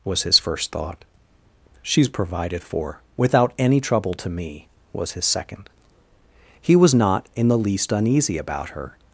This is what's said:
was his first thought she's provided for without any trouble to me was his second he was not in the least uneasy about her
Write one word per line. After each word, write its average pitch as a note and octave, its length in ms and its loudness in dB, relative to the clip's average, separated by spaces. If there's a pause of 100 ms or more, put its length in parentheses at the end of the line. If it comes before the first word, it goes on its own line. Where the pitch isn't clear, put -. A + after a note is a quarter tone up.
was F#2+ 200 -4
his D2+ 160 2
first - 320 -4
thought D#2+ 340 -8 (760)
she's C#3 260 2
provided F2 540 -6
for D#2 380 -8 (160)
without B2+ 400 2
any C3 240 2
trouble G#2 340 -2
to - 140 -10
me D#2+ 380 -10 (260)
was - 200 -6
his F2+ 120 -8
second - 440 -6 (920)
he E3+ 140 4
was F3 180 6
not G#2 420 2
in A#2 120 2
the A#2+ 100 4
least G2+ 340 -2
uneasy A2+ 460 0
about D2 320 -8
her C2+ 280 -12 (160)